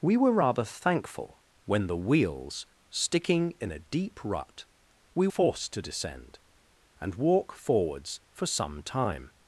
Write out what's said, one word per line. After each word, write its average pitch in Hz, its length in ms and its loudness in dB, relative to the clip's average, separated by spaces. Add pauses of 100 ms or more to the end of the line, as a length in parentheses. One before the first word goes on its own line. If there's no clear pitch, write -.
We 196 140 4
were 254 140 6
rather 135 320 4
thankful - 720 -2 (280)
when 101 200 2
the 87 120 -2
wheels, 87 680 0 (240)
sticking 170 720 0
in 95 100 -4
a 76 60 -8
deep 165 460 -6
rut, 90 420 -6 (480)
we 185 140 4
forced - 460 0
to 104 80 -6
descend, - 580 -10 (640)
and 90 140 -6
walk 165 360 2
forwards 82 680 -2 (100)
for - 140 -6
some 73 360 -4
time. 82 520 -4 (140)